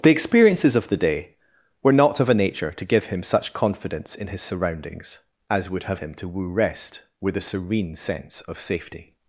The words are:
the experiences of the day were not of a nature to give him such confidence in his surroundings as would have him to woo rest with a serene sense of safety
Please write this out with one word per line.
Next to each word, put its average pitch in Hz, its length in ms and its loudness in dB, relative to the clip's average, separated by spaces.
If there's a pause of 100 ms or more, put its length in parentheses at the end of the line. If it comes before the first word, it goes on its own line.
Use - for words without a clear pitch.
the 160 60 10
experiences 170 640 6
of 113 120 0
the 98 100 0
day 76 380 -2 (460)
were 135 100 6
not 143 280 4
of 127 100 4
a 120 40 6
nature 95 380 0
to - 140 -10
give 110 200 2
him 92 160 -6
such - 300 0
confidence - 600 -4
in 101 140 -8
his 98 120 -6
surroundings 82 800 -4 (300)
as 95 180 0
would 92 160 -6
have 95 160 -4
him 78 200 -10
to 95 120 -10
woo 90 200 -6
rest 90 540 -2 (180)
with 95 160 -2
a 98 40 -2
serene 92 560 -2
sense - 460 -4
of - 180 -12
safety - 560 -6 (140)